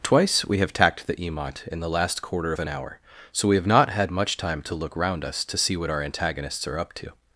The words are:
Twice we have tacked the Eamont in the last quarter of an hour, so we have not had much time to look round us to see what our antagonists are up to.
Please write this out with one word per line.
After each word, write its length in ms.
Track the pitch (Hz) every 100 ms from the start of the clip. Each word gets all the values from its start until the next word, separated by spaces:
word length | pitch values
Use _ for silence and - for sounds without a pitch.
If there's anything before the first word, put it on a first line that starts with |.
Twice 420 | - 135 196 -
we 120 | - 101
have 160 | 95
tacked 340 | - 90 - -
the 80 |
Eamont 520 | - 85 76 69 - -
in 120 | 82
the 100 | 82
last 320 | 82 87 -
quarter 320 | - 90 80
of 80 | 80
an 100 | 113
hour, 320 | 143 127 - _ - -
so 160 | - 104
we 60 |
have 120 | 98 92
not 220 | 117 143
had 220 | 104 95
much 260 | 90 101 -
time 260 | 90 78
to 120 | -
look 200 | 85 80
round 300 | 82 90 87
us 180 | 71 -
to 120 | - -
see 180 | -
what 160 | 90 82
our 100 | 76
antagonists 680 | 73 - 85 71 71 - -
are 120 | 76
up 140 | 87
to. 180 | - - - _